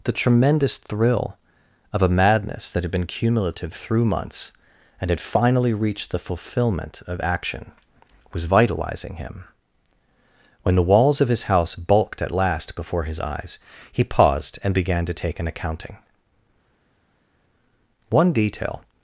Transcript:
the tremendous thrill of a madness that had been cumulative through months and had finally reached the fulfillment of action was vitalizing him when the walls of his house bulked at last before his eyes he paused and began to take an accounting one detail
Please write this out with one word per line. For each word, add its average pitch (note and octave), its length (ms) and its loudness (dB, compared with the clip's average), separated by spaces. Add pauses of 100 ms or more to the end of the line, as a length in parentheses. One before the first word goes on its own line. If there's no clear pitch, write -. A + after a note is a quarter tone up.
the - 80 -2
tremendous C3 640 4
thrill A2+ 600 -2 (560)
of G2 80 2
a F#2 80 4
madness G2 640 2
that E2+ 120 -2
had E2+ 80 -4
been F2+ 140 -2
cumulative G2 680 -2
through A#2 340 -2
months - 460 -4 (480)
and F2+ 100 -2
had E2+ 120 0
finally B2 520 2
reached G#2+ 360 -4
the F2+ 100 -4
fulfillment F#2 840 -4
of F2+ 160 -8
action - 500 -6 (640)
was E2 120 -4
vitalizing E2 720 0
him - 320 -12 (1160)
when F#2 120 4
the F2 120 4
walls B2+ 340 6
of B2+ 60 4
his A#2 160 0
house F2 320 0
bulked G2+ 460 0
at E2+ 100 -4
last F2+ 440 -2
before E2 280 -4
his D#2+ 160 -6
eyes - 380 -8 (340)
he - 120 0
paused - 580 2
and F#2+ 120 0
began F2 320 0
to F2 80 -4
take - 260 -4
an E2+ 80 -2
accounting - 500 -8 (2000)
one E3 240 4
detail - 520 -2 (200)